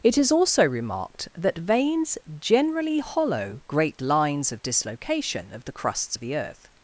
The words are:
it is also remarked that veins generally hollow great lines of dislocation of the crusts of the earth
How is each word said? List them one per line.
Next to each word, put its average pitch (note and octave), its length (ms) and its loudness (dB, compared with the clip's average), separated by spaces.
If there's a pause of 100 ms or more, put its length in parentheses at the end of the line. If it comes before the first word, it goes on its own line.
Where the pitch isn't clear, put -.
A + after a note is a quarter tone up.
it A#3+ 140 6
is C#4+ 140 4
also D#4+ 340 6
remarked A2+ 600 -4 (100)
that E3+ 220 0
veins C4+ 580 0 (220)
generally D#4 600 2
hollow C3 720 -2
great D3+ 340 0
lines C#3+ 520 2
of A2 100 -12
dislocation A#2+ 880 -4
of A#2 140 -14
the C#3+ 80 -8
crusts - 420 -4
of A2+ 80 -6
the A#2+ 160 -6
earth - 320 -8 (160)